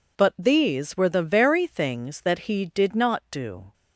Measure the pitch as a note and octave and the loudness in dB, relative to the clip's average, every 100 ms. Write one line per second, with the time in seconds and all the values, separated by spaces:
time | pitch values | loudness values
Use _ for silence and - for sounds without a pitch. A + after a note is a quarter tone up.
0 | _ - G3 - F#3+ D4+ C4+ C3 D3 - | _ 0 0 2 2 4 2 -2 -6 0
1 | F#3 F3+ D#3+ G#3 C4 E4 F4+ - C#3+ A#2+ | 0 0 2 2 4 2 -2 -2 -4 -4
2 | B2 - F3+ F3 - G3+ F#3 - G3 G#3 | -8 -6 -4 -4 -2 -4 -4 0 0 2
3 | A#3+ A3 _ C#3+ A#2 F2+ F#2 _ _ | 0 -2 _ -8 -8 -10 -16 _ _